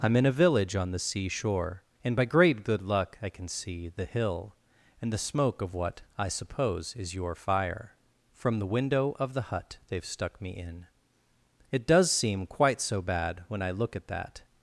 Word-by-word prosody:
I'm 110 +2 +5
in 125 +2 +7
a 135 - +7
village 135 - +5
on 90 -2 0
the 90 - -3
sea 95 +2 -2
shore, 95 -2 -2 0.2
and 125 -1 0
by 130 - +4
great 155 - +6
good 110 -1 0
luck 95 -1 -1
I 100 - -4
can 90 0 -12
see 85 -1 -6
the 90 +2 -6
hill 100 -3 -3 0.4
and 115 -1 -3
the - - 0
smoke 140 0 +1
of 95 -2 -5
what, 90 -1 -4
I - - -2
suppose, - - -2
is 95 -1 -7
your 90 -3 -4
fire, 95 -2 -1 0.5
from 115 -3 0
the 100 - -2
window 135 +5 +1
of 135 -1 -2
the 135 - -1
hut 110 - -7
they've - - -5
stuck - - -6
me 90 - -8
in. 85 -1 -12 0.9
It 130 -4 0
does 175 +4 +8
seem 100 - +2
quite 140 - +3
so 100 -4 0
bad 90 -1 -2
when 105 -2 -5
I 95 -1 -1
look 115 +5 -3
at - - -11
that.... - - -8
100 Hz, 200 wpm, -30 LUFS, 90-125 Hz, 0.9 s, does